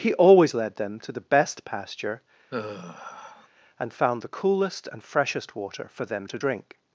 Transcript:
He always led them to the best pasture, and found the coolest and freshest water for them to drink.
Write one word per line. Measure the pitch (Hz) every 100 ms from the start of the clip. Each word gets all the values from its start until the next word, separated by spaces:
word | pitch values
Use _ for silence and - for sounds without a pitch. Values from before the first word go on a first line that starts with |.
He | 220
always | 185 180 190 151
led | 123 110 -
them | 104 110
to | -
the | 110
best | - 143 147 -
pasture, | - 104 98 - 107 117 _ _ _ 123 107 101 87 82 - - - - _ _ _ _
and | 120
found | - 127 120
the | 101
coolest | - 196 196 190 - -
and | 113
freshest | - 151 135 143 - 117
water | 98 - -
for | - 113
them | 104 98
to | 120
drink. | 139 110 - - _